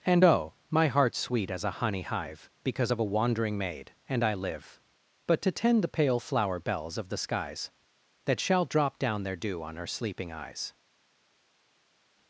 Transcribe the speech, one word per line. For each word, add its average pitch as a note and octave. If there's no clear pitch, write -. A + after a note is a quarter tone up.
And, F3+
oh, F2+
my D#3+
heart's C3
sweet G#2+
as F#2
a G2
honey G2+
hive E2
Because B2
of A2+
a G#2
wandering G#2+
maid, E2
and B2
I A2
live F2+
But E3
to F#3
tend A#3
the E3
pale C3
flower G2
bells E2+
of F#2+
the G2+
skies E2
That C3
shall F#3
drop C#3+
down G#2+
their F#2+
dew F#2
on D#2+
her F2
sleeping F#2+
eyes.' D2